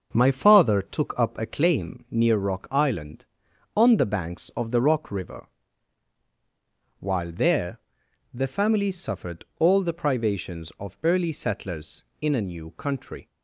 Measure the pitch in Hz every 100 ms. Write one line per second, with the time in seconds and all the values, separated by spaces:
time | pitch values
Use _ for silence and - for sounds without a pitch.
0 | _ 117 127 131 202 208 117 101 - -
1 | 147 - 117 - 110 - 170 143 85 90
2 | - 117 117 110 98 92 - 139 147 92
3 | 76 73 - _ _ _ _ - 247 208
4 | 113 101 85 87 - - 113 120 135 156
5 | - 98 92 120 - _ _ _ _ _
6 | _ _ _ _ _ _ _ _ _ _
7 | 95 92 85 85 151 147 87 117 _ _
8 | _ _ _ 123 131 - 208 220 202 190
9 | - 95 87 82 - _ 165 196 175 165
10 | 147 127 110 98 - 85 80 - 101 _
11 | 165 185 170 147 117 98 98 82 76 -
12 | _ _ 151 139 98 85 80 - 147 135
13 | - 71 - _